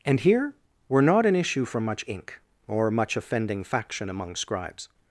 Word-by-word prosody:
And 135 -1 +3
here 250 +10 +3 0.3
were 135 +1 +5
not 190 +11 +6
an 200 -3 +5
issue 170 -7 +1
for 120 0 -4
much 110 -1 -3
ink, - - -10 0.3
Or 110 +1 +1
much 110 -1 0
offending 110 -4 -3
faction 105 -2 -4
among 95 -2 -8
scribes. - - -6
120 Hz, 175 wpm, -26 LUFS, 105-170 Hz, 0.3 s, not